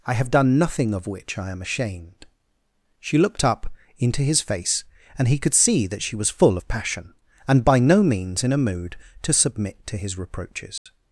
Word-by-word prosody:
I 125 - -2
have 125 +1 -3
done 135 -2 +4
nothing 150 -8 0
of 95 -1 -7
which 100 -3 -9
I 95 -2 -8
am 95 0 -11
ashamed." 95 -3 -7 0.7
She - - 0
looked - - +1
up - - -1 0.3
into 120 +4 -1
his 150 +2 +3
face, 100 -4 -2 0.3
and 135 - 0
he 140 +4 +2
could 155 +3 -2
see 220 - +6
that 105 +2 -9
she - - -4
was 105 -3 0
full 90 - +3
of 90 -1 -9
passion, - - -6 0.3
and 135 -3 +4
by 135 -1 +5
no 175 +12 +6
means 95 - -1
in 125 - +1
a 140 - +1
mood 90 -10 -4 0.3
to - - -2
submit 105 -3 +1
to - - -7
his 100 -2 -7
reproaches. 90 -1 -12
110 Hz, 200 wpm, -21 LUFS, 95-135 Hz, 0.7 s, see